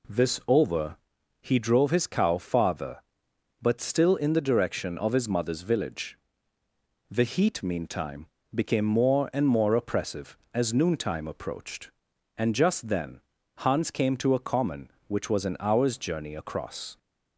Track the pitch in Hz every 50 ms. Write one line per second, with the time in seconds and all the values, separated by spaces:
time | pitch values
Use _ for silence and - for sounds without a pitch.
0 | _ - 101 113 127 127 - - - - 127 151 151 95 85 80 78 78 80 _
1 | _ _ _ _ _ _ _ _ _ - 131 123 107 113 117 127 143 131 156 180
2 | - - - - 98 85 85 95 - - - 123 107 95 82 69 71 64 62 -
3 | _ _ _ _ _ _ _ _ _ _ _ _ - 117 120 - - - - -
4 | 165 175 190 - 147 147 160 160 143 135 123 107 92 90 - - - 92 87 -
5 | 101 110 117 131 120 110 95 87 82 82 82 78 90 101 117 110 82 65 - -
6 | - - - _ _ _ _ _ _ _ _ _ _ _ _ _ _ _ _ _
7 | _ _ 98 113 123 120 - - 196 214 - - - 90 87 85 85 - - 95
8 | 80 73 69 73 78 _ _ _ _ _ - 110 110 - 120 107 107 107 107 113
9 | 120 131 135 139 139 - - 139 147 139 120 110 107 104 110 117 - - - 98
10 | 85 - - 78 71 - - _ _ _ - 120 123 113 113 127 160 180 170 -
11 | - 104 82 80 78 78 - _ - - 65 - - - - - - - _ _
12 | _ _ _ _ _ _ _ - 113 117 110 113 151 180 175 - - 110 104 87
13 | 76 65 64 - _ _ _ _ _ _ _ - - 131 135 156 165 - - -
14 | 135 131 131 127 - 131 131 127 - - - 123 127 92 73 71 67 - _ _
15 | _ _ 101 101 - - 107 101 90 95 92 - 98 104 107 117 135 135 113 -
16 | - - 82 78 76 76 76 76 - - - 90 65 - - - - - - _
17 | _ _ _ _ _ _ _